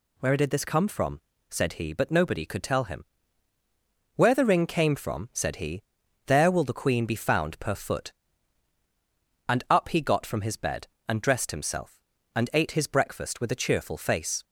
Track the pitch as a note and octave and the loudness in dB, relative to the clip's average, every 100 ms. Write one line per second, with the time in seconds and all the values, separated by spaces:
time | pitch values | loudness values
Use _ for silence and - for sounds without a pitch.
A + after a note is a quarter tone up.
0 | _ _ C3+ C#3 C#3+ D3 - D#3+ G3+ - | _ _ 0 2 2 0 0 0 0 -2
1 | D#2 C#2+ _ _ _ - F2 - D#2 D#2 | -4 -4 _ _ _ -4 -4 -2 -6 -2
2 | C#3 E3 F3+ F2+ D#2 G2+ - C3+ B2 C2+ | 0 2 2 -2 -4 -8 -2 -2 -2 -10
3 | - _ _ _ _ _ _ _ _ _ | -12 _ _ _ _ _ _ _ _ _
4 | _ - G3+ C4 B3 F3+ E3+ - D#3 C#3+ | _ 4 4 6 4 4 2 2 2 0
5 | - C#2 G#2 - E2 - D#2 F2 _ _ | -4 -8 -8 -4 -4 -4 -8 -8 _ _
6 | _ _ - C3+ E3+ F3+ C3 A2+ C#3+ A#2+ | _ _ 2 4 6 4 0 0 0 0
7 | A#2 A#2 - G#2 D2+ - - G2 - F2 | 0 -2 0 0 0 -6 -6 -6 -4 -4
8 | - _ _ _ _ _ _ _ _ _ | -4 _ _ _ _ _ _ _ _ _
9 | _ _ _ _ - B2 - E3+ - E3+ | _ _ _ _ -2 -2 4 2 4 -2
10 | C3+ G#2 - A2 A2 - D#2+ B1 - _ | 2 0 0 -4 -4 -4 -4 -6 -10 _
11 | - A2 C#3 B2+ - D#2 - C#2 - _ | -4 0 2 0 -2 -6 -6 -6 -10 _
12 | _ _ _ A#2 A#2+ D3+ D#3+ D#3+ C#3+ C3+ | _ _ _ -2 0 0 0 -2 0 0
13 | - - D#2+ - A2+ B2+ - G#2 - D#2 | 0 -4 -10 -6 -4 -4 0 0 -2 -8
14 | - F#2+ - - - | -2 -2 -2 -8 -8